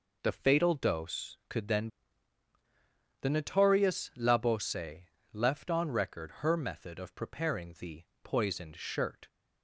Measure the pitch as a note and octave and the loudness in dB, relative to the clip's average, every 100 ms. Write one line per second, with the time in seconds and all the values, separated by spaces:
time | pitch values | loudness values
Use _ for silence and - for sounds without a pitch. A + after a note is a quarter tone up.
0 | _ _ A2 - C3+ D3 F3 D#3 A2 D#2+ | _ _ -2 2 4 4 4 2 2 0
1 | E2 - - - _ A#2 G2+ G#2+ A2+ _ | -4 -8 -10 -16 _ -6 0 0 0 _
2 | _ _ _ _ _ _ _ _ _ _ | _ _ _ _ _ _ _ _ _ _
3 | _ _ C3+ D3+ D3 G3 G3 G3 G3 - | _ _ -2 -2 0 4 6 6 2 0
4 | - - A#2+ A#2+ A#2 A2 - G2 D#2+ E2 | -10 -2 2 4 4 0 -2 -4 -6 -10
5 | - _ _ G#2 A#2+ D3 - E3 E3+ A#2 | -18 _ _ 0 0 0 -2 -2 0 0
6 | F#2+ - E2 - D#3 E3+ A#2 D#2+ F2+ E2+ | -2 -4 -10 -2 0 0 -2 -6 -10 -8
7 | F#2 - - - D#3+ G#2+ F2 E2+ F2 D#2 | -10 -8 -8 -4 -4 -4 -6 -8 -8 -8
8 | - _ - B2+ G#2 - E2 D2+ - - | -16 _ -2 0 2 -2 -8 -10 -6 -2
9 | A#2+ - - _ _ _ | -2 -4 -20 _ _ _